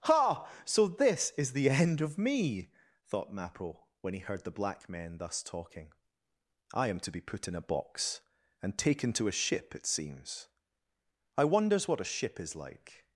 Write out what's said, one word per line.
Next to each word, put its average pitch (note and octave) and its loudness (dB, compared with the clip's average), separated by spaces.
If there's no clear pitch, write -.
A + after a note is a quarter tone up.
"Ha! D4 4
So G#3+ 4
this F#3+ 2
is C#3+ -2
the C3 6
end D#3+ 4
of D#3 -2
me!" G3 0
thought - -4
Mappo, F2+ -8
when F#2+ -2
he F#2+ -6
heard G2 -6
the - -6
black G2 -4
men E2+ -8
thus E2+ -6
talking. E2+ -12
"I B2+ 2
am F#2+ 0
to F#2+ -6
be F2 -6
put - -8
in F2 -6
a E2+ -4
box, - -4
and G2+ -2
taken C3+ 2
to A2 0
a G2 2
ship, - -2
it - -14
seems. C#2+ -6
I C#3+ 6
wonders G#3 2
what D3+ 0
a F#2 -4
ship - -4
is D#2+ -8
like. - -14